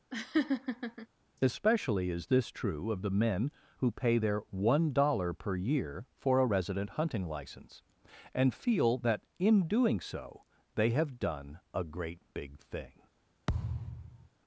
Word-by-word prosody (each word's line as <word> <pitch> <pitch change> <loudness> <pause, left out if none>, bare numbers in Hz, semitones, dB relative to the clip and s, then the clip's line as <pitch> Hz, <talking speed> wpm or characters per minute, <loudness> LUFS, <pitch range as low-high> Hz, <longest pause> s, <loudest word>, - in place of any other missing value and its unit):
Especially 130 - +2
is 85 0 -4
this 130 -2 +3
true 90 +9 -3
of 100 -4 -2
the 100 -1 -2
men 110 +5 +2 0.3
who 125 -2 +2
pay 120 +1 +2
their 105 -2 +1
one 125 - +3
dollar 140 -11 +3
per 95 +1 -4
year 130 +4 -2
for 130 -1 +3
a 130 - +5
resident 100 -2 0
hunting 120 - -1
license, 75 -3 -10 0.5
and 130 0 +4
feel 130 - +2
that 115 -3 0
in 200 -2 +6
doing 225 - +3
so - - -9 0.3
they 110 +2 +3
have 140 -1 0
done 75 0 -4
a 90 - -1
great 85 +1 -7 0.2
Big 70 +1 -9
Thing! - - -11
115 Hz, 135 wpm, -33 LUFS, 90-135 Hz, 0.5 s, in